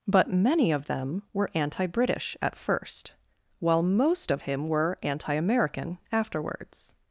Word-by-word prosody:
But 195 Hz, -1 st, +5 dB
many 235 Hz, -, +4 dB
of 145 Hz, -1 st, -1 dB
them 145 Hz, +9 st, -3 dB
were 200 Hz, 0 st, 0 dB
anti 160 Hz, +4 st, 0 dB
British 240 Hz, +8 st, -1 dB
at -, -, -1 dB
first, -, -, -3 dB, 0.4 s
while 165 Hz, -1 st, +3 dB
most 265 Hz, -, +3 dB
of 140 Hz, 0 st, 0 dB
him 140 Hz, +3 st, -3 dB
were 160 Hz, +3 st, +1 dB
anti 145 Hz, +1 st, -2 dB
American 175 Hz, -, 0 dB
afterwards. 220 Hz, -9 st, -4 dB
175 Hz, 145 wpm, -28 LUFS, 150-210 Hz, 0.4 s, But